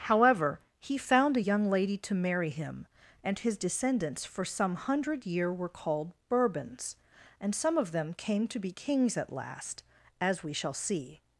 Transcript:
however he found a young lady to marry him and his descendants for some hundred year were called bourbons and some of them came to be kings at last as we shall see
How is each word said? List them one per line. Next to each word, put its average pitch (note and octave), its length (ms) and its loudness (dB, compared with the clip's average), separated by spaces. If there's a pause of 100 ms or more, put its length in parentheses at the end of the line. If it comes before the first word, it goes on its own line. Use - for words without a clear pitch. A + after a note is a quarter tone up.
however G#3+ 560 4 (180)
he C#4 180 -4
found C4 400 4
a A#3+ 40 4
young G3+ 300 2
lady G3 280 2
to - 180 -4
marry F3+ 360 0
him C3+ 360 -8 (380)
and G3 120 0
his A3+ 200 -2
descendants F3+ 680 -2
for - 200 -6
some F3+ 320 0
hundred C#4 500 -2
year F3 260 0
were F3+ 160 -4
called D#3 440 -4 (160)
bourbons B3 680 0 (460)
and G3+ 120 -2
some E4 240 2
of G3+ 140 0
them D#3+ 240 -2
came G#3+ 320 0
to A3 140 -4
be F#3+ 100 -4
kings B3+ 460 2
at - 160 -2
last - 520 -10 (360)
as F#3 240 2
we D3+ 80 -6
shall C#3 220 -2
see D3+ 480 -4 (180)